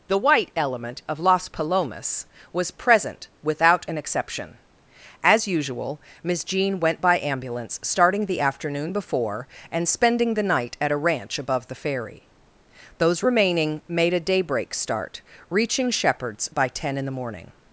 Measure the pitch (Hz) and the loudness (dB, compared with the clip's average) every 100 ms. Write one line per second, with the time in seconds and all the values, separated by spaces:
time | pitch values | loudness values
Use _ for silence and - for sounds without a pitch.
0 | _ 196 247 294 190 - 143 123 117 127 | _ 0 4 2 2 -2 -2 -2 -8 -10
1 | - 151 180 185 - - 156 185 143 87 | -8 0 2 2 0 -6 0 0 -2 -6
2 | 120 - - - - 175 175 - - 226 | -8 -8 -10 -20 -8 -4 -4 -2 4 4
3 | 120 - - _ 151 151 165 175 - 160 | 4 -10 -18 _ -4 4 6 4 0 -6
4 | - 139 - - 87 - _ _ _ - | -2 -4 -4 -8 -10 -14 _ _ _ -20
5 | - - 170 220 208 170 139 120 117 147 | -20 0 4 4 2 -2 -2 -6 -6 -8
6 | - - 170 170 - 190 196 190 165 160 | -14 -10 -4 -4 -2 -2 0 0 0 2
7 | 180 175 143 135 127 120 113 - - - | 2 2 0 -4 -4 -8 -8 -8 -4 4
8 | 180 202 196 185 143 - 151 143 156 196 | 4 4 -2 0 0 0 -6 -4 -4 -4
9 | - 139 110 104 131 - - 165 170 - | -2 -2 0 -4 -8 -18 -8 -4 -2 2
10 | 240 233 233 214 202 151 120 - 147 147 | 2 2 0 0 0 0 -2 -4 -2 0
11 | 160 143 101 - 131 127 117 - 151 135 | 0 -2 -4 -8 -2 -4 -4 -8 -4 -4
12 | 107 - _ _ _ _ _ - - - | -6 -12 _ _ _ _ _ -20 -20 0
13 | 170 175 254 240 190 170 156 151 - 170 | 2 4 2 4 4 2 0 -2 -4 0
14 | 170 180 160 185 165 127 - - - 95 | 2 2 2 0 2 -2 -2 -8 -4 -4
15 | - - - - - 185 226 - 254 - | -4 -12 -20 -20 -2 0 0 0 0 2
16 | 165 - 123 104 - - 131 - 147 135 | 0 0 -6 -6 -6 -2 -2 -2 -4 -4
17 | 135 131 123 95 87 - _ | -4 -6 -8 -10 -16 -20 _